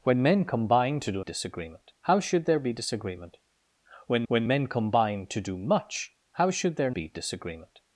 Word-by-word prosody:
When 125 -1 +4
men 185 +7 +5
combine 125 +2 +3
to 110 - -3
do 95 -1 -4
disagreement, 85 -2 -8
how 180 +3 +5
should 180 -3 0
there 165 -2 +4
be 125 -4 -2
disagreement? 100 -7 -6 0.7
When 120 -1 +1
when 115 -1 +2
men 135 0 +2
combine 110 -4 +1
to 110 - -4
do 95 -2 -6
much, 95 - -1 0.2
how 175 +2 +3
should 180 -3 0
there 135 -4 0
be 80 -2 -6
disagreement? 80 0 -9
120 Hz, 175 wpm, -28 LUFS, 95-140 Hz, 0.7 s, men